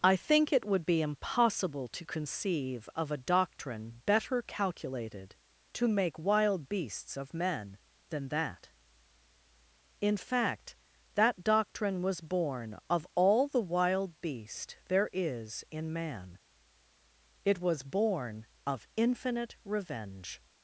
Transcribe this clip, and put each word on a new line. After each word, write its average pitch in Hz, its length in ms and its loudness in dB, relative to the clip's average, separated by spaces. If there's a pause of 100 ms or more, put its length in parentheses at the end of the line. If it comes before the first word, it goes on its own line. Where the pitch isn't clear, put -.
I 190 120 8
think 302 360 4
it 277 140 4
would 196 180 2
be 165 200 4
impossible 147 840 0
to - 160 -10
conceive 143 920 -2
of 156 160 -2
a 147 100 -2
doctrine 120 880 -2
better 220 340 2
calculated 123 920 -4 (380)
to 240 140 0
make 196 320 0
wild 196 520 2
beasts 160 480 -4
of 139 160 -8
men 143 420 -2 (320)
than 139 220 -4
that; 151 400 -4 (1300)
in 208 160 2
fact, 214 580 -4 (420)
that 214 280 2
doctrine 208 580 0
was 185 200 -2
born 139 560 -2 (100)
of 170 260 2
all 208 320 6
the 277 140 0
wild 180 640 0
beast 120 640 -8
there 196 260 2
is 123 580 -4
in 156 220 -4
man. 113 460 -6 (1080)
It 196 160 2
was 170 220 0
born 135 640 -2 (200)
of 135 300 -4
infinite 240 680 -2
revenge. 117 760 -6 (220)